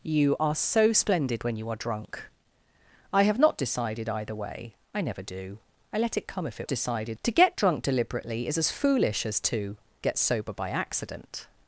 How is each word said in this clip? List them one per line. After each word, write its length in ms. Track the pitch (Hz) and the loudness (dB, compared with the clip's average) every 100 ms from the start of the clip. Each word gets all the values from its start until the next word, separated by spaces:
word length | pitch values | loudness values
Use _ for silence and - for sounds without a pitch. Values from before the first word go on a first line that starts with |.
"You 320 | 156 151 143 135 | 2 4 4 4
are 160 | 156 | 2
so 380 | 151 - 226 220 | 0 2 4 4
splendid 500 | 214 - 180 135 117 | 4 2 2 2 0
when 140 | 123 110 | -2 -4
you 120 | 110 | -4
are 60 | |
drunk." 480 | 110 123 107 107 - - _ _ _ _ _ _ _ _ | -4 -2 -4 -6 -12 -14 _ _ _ _ _ _ _ _
"I 100 | 196 | 4
have 140 | 202 214 | 4 6
not 200 | 302 - | 4 4
decided 520 | 123 - 113 110 113 | -4 -2 -2 -2 -4
either 240 | 107 107 | -4 -4
way. 400 | 107 104 - 110 _ _ | -6 -6 -8 -12 _ _
I 80 | 208 | -4
never 200 | 156 95 | -2 -4
do. 380 | 98 92 95 104 _ _ _ | -8 -8 -8 -10 _ _ _
I 60 | 214 | -2
let 180 | 226 - | 0 -2
it 100 | - | -4
come 200 | - 156 | -6 -6
if 120 | - | -6
it 100 | - | -4
decided. 520 | 135 - 113 110 113 | -4 -2 -2 -4 -2
To 80 | - | 0
get 240 | 269 359 - | 4 4 4
drunk 280 | 185 151 | 2 2
deliberately 640 | - 131 117 123 117 113 123 | 0 0 0 -4 -4 -4 -2
is 100 | 151 | -2
as 120 | 160 | -2
foolish 560 | - 277 269 131 104 113 | 0 2 4 2 0 -4
as 140 | - | -2
to 360 | - 113 101 101 _ _ | -2 -2 -4 -8 _ _
get 160 | 127 - | -2 0
sober 340 | - 117 107 | 0 0 -2
by 180 | 101 92 | -6 -4
accident. 800 | 131 - - 110 - - - - _ | -4 -4 -6 -6 -10 -12 -14 -16 _